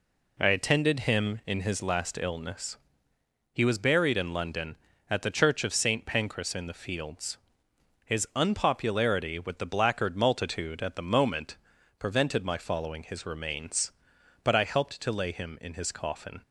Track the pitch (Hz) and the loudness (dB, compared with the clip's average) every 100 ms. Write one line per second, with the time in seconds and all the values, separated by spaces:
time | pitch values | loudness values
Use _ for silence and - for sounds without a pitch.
0 | _ _ _ - 98 98 - 147 151 143 | _ _ _ 2 4 4 4 4 4 2
1 | 120 110 104 107 - 98 98 95 92 87 | 2 2 2 -2 -4 -2 0 -2 0 0
2 | 87 - 90 82 82 90 - - _ _ | -2 -4 -4 -4 -8 -8 -10 -12 _ _
3 | _ _ _ _ _ - 120 110 123 160 | _ _ _ _ _ 2 2 4 2 4
4 | 165 107 87 85 85 82 80 78 _ _ | 4 2 0 -2 -2 -4 -8 -10 _ _
5 | _ 104 107 - 151 135 104 - 117 110 | _ -2 -2 4 4 4 -2 0 0 0
6 | - 113 107 - 90 95 85 - - 85 | 0 -2 -2 -4 -6 -6 -8 -10 -6 -6
7 | 78 - - - _ _ _ _ _ _ | -6 -8 -10 -12 _ _ _ _ _ _
8 | _ 110 - 131 180 104 139 131 117 101 | _ -2 0 0 0 4 2 2 0 2
9 | 117 95 82 82 90 87 90 98 113 - | 2 2 0 -6 -6 -6 -2 4 4 4
10 | 101 90 123 123 92 - 80 80 92 - | -2 4 4 4 -2 -4 -6 -4 -6 -6
11 | 85 120 135 78 78 - _ _ _ _ | 2 4 4 0 -8 -18 _ _ _ _
12 | 104 117 143 110 92 85 - 85 80 78 | -2 0 0 0 -2 -4 -2 -4 -2 -8
13 | - 87 - 78 78 76 80 - - _ | -10 -10 -8 -6 -6 -6 -4 -4 -4 _
14 | _ _ _ _ - 113 101 139 143 - | _ _ _ _ 2 4 4 2 0 -4
15 | - 104 90 - 82 80 87 85 87 - | -4 -2 -2 -4 -8 -10 -10 -6 -6 -4
16 | 76 78 - - _ | -4 -4 -10 -14 _